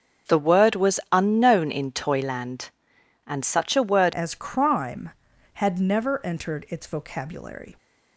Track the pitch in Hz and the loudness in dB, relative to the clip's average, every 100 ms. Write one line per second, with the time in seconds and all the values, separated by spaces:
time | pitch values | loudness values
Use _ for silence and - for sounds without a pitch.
0 | _ _ - 160 151 180 220 190 196 190 | _ _ 0 2 4 6 6 4 0 0
1 | - 185 196 220 247 208 151 - 139 - | 0 2 4 4 6 6 2 -2 -4 -4
2 | - 139 135 127 123 127 - _ _ _ | -2 0 0 -6 -8 -10 -14 _ _ _
3 | _ _ - 143 - 165 - 277 214 196 | _ _ -8 -6 -2 -2 0 0 2 4
4 | 180 - 165 - - - 285 214 127 127 | 4 0 -8 -8 -6 0 0 0 -4 -10
5 | 165 - _ _ _ - 202 180 185 208 | -14 -16 _ _ _ -4 -2 0 0 0
6 | 240 277 180 165 - 151 - 170 - 156 | 0 -4 -4 -8 -6 -8 -8 -12 -8 -10
7 | - - 143 - - - - - _ _ | -8 -10 -10 -12 -12 -14 -16 -20 _ _
8 | _ | _